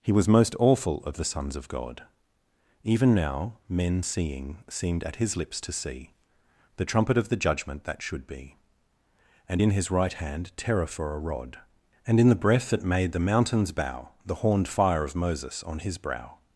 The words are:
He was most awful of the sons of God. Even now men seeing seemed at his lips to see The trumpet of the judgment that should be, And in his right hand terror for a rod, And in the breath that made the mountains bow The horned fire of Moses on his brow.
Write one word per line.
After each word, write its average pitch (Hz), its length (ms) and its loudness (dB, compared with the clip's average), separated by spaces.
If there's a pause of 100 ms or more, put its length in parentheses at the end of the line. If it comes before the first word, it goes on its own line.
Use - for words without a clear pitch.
He - 80 0
was 101 160 6
most 110 320 6
awful 120 460 2
of 73 80 -6
the 82 120 -6
sons 71 300 -6
of 71 120 -10
God. 62 360 -10 (800)
Even 113 300 4
now 82 460 -2 (100)
men 90 320 0
seeing 73 680 -6
seemed 85 340 -4
at 78 140 -8
his 113 180 -2
lips - 260 -6
to - 120 -10
see - 400 -10 (640)
The 90 80 -2
trumpet 113 320 2
of 110 100 0
the 120 80 0
judgment 76 480 -2
that 76 180 -8
should 67 240 -8
be, 67 320 -14 (920)
And 92 120 2
in 107 120 6
his 101 180 0
right 92 240 2
hand 82 420 -6
terror 98 300 -2
for 76 300 -6
a 76 40 -6
rod, 67 380 -8 (480)
And 117 140 4
in 117 100 8
the 117 60 8
breath 110 340 4
that - 140 0
made 90 280 2
the 90 80 -2
mountains 104 520 2
bow 65 380 -6 (140)
The 90 120 -4
horned 101 320 2
fire 90 360 2
of 71 120 -6
Moses 85 480 -4
on 80 160 -8
his 85 180 -6
brow. 62 400 -8 (180)